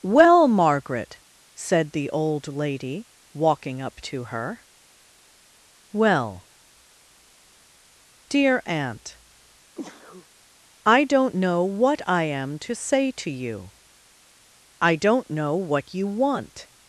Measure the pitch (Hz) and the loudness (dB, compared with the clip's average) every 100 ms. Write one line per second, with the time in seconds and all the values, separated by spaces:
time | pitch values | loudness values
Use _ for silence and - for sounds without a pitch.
0 | 190 247 339 349 294 208 165 143 - 123 | 4 8 8 8 6 4 4 2 -2 -8
1 | - - _ _ _ - - 175 151 151 | -8 -16 _ _ _ -16 0 0 0 -4
2 | 143 151 156 151 151 139 147 135 127 156 | -4 -2 -2 -4 -6 -6 -6 -6 -8 -10
3 | 240 _ _ 143 156 151 143 131 131 - | -14 _ _ -2 0 0 -4 -8 -10 -12
4 | - 135 117 117 127 233 _ _ _ _ | -12 -12 -8 -8 -8 -10 _ _ _ _
5 | _ _ _ _ _ _ _ _ _ 208 | _ _ _ _ _ _ _ _ _ 0
6 | 220 160 113 90 - _ _ _ _ _ | 2 2 -2 -10 -18 _ _ _ _ _
7 | _ _ _ _ _ _ _ _ _ _ | _ _ _ _ _ _ _ _ _ _
8 | _ _ _ 285 277 254 - 165 135 113 | _ _ _ 2 2 0 -2 -4 -4 -8
9 | - - _ _ _ _ _ - 269 - | -16 -20 _ _ _ _ _ -16 -16 -16
10 | - 185 _ _ _ _ _ _ 220 247 | -20 -20 _ _ _ _ _ _ 4 4
11 | 285 277 262 185 185 175 185 196 254 302 | 4 2 2 0 0 0 0 0 0 0
12 | - 180 160 139 135 151 - 233 - 269 | 0 0 0 -4 -6 -10 -10 -10 -2 0
13 | 269 - 170 131 123 104 92 _ _ _ | 0 -4 -10 -8 -8 -10 -12 _ _ _
14 | _ _ _ _ _ _ _ _ 170 160 | _ _ _ _ _ _ _ _ 0 2
15 | 196 247 - 151 147 165 180 143 - 185 | 2 2 -2 -4 -2 -2 0 -4 -4 -6
16 | 196 208 269 262 - - - _ | -6 -2 -2 -2 -8 -18 -20 _